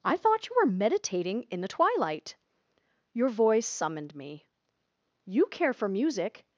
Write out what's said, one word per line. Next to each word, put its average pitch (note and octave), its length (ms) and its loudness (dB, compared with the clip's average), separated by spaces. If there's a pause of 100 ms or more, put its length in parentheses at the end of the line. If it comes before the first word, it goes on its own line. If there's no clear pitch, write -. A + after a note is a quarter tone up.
'I D4 140 0
thought A4 320 0
you A#4+ 100 -12
were E4 120 6
meditating G3 760 0
in F3+ 120 -6
the F#3+ 60 -4
twilight.' D#4+ 720 0 (760)
'Your B3 160 0
voice A3 380 2
summoned D#3 480 -6
me.' D3 320 -16 (800)
'You A3 220 2
care D4 260 -2
for G#3 160 -2
music? G3+ 560 -2 (120)